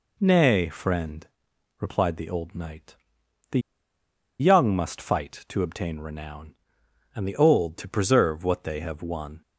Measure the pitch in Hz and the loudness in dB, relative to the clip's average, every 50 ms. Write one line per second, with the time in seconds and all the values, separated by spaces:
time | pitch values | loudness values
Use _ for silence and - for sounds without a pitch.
0 | _ _ _ _ 196 190 185 175 156 131 110 92 87 80 - - - 95 90 87 | _ _ _ _ 2 4 6 6 6 6 4 4 2 -2 -6 -4 -2 0 0 0
1 | 82 78 76 80 - _ _ _ _ _ _ _ _ _ _ _ - 95 - - | -2 -6 -8 -12 -16 _ _ _ _ _ _ _ _ _ _ _ -10 -4 0 0
2 | 95 87 82 85 80 - 92 87 82 80 - 87 82 80 78 78 _ - _ _ | 0 0 0 -6 -8 -6 -4 -6 -6 -6 -10 -10 -10 -10 -12 -16 _ -20 _ _
3 | _ _ _ _ _ _ _ _ _ _ - 127 - _ _ _ _ _ _ _ | _ _ _ _ _ _ _ _ _ _ -4 -4 -4 _ _ _ _ _ _ _
4 | _ _ _ _ _ _ _ - 135 180 196 180 139 107 95 92 85 - - - | _ _ _ _ _ _ _ 0 4 6 6 6 6 4 2 0 -2 -4 -6 -12
5 | - - 90 78 73 - - - - _ - 101 90 82 - - 90 85 80 76 | -4 -2 -2 -2 -2 -8 -14 -20 -18 _ -4 -4 -4 -4 -4 -8 -6 -6 -6 -8
6 | 76 78 76 76 76 76 76 76 78 82 _ _ _ _ _ _ _ _ _ _ | -10 -10 -10 -10 -12 -12 -12 -14 -16 -18 _ _ _ _ _ _ _ _ _ _
7 | _ _ _ 120 98 95 - - 147 165 143 101 85 82 82 - - - - 110 | _ _ _ -4 -4 -4 2 4 4 6 6 4 2 -2 -6 -12 -14 -4 -2 -2
8 | 95 101 131 123 95 82 78 82 92 90 90 - _ 82 78 76 80 82 78 78 | 2 4 4 4 4 2 -2 -4 -2 -2 -2 -2 _ -8 -6 -6 -6 -8 -8 -8
9 | 87 85 85 78 76 73 78 80 _ _ _ | -8 -8 -8 -8 -8 -12 -14 -18 _ _ _